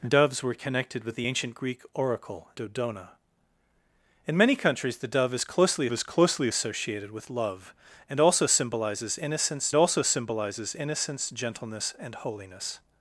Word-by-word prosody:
Doves 140 0 +5
were 125 -2 -2
connected 130 -3 -4
with 115 0 -7
the 120 0 -2
ancient 120 -2 -1
Greek 125 -1 -6
oracle 115 - -4
Dodona. 110 -5 -7 1.2
In 150 - -1
many 220 +8 +7
countries 135 - 0
the 130 - -7
dove 125 0 +1
is 125 - 0
closely 180 -7 +3
is 115 - -1
closely 170 -7 +3
associated 105 -2 -2
with 110 0 -12
love, 105 -7 -5 0.3
and 140 - -7
also 170 +4 +7
symbolizes 115 -4 +2
innocence 150 -1 0
also 170 +4 +5
symbolizes 110 -5 -1
innocence, 150 -2 -3
gentleness, 115 -3 -5
and - - -12
holiness. 95 -3 -8
125 Hz, 145 wpm, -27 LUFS, 110-145 Hz, 1.2 s, many